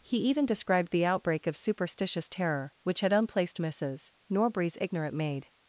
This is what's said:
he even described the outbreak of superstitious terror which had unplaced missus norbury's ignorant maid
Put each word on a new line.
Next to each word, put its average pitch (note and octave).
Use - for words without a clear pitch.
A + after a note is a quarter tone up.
he -
even C4+
described F#3
the E3+
outbreak F3
of D#3+
superstitious F#3
terror D3
which -
had G3
unplaced G3+
missus D3+
norbury's F#3+
ignorant D#3+
maid D3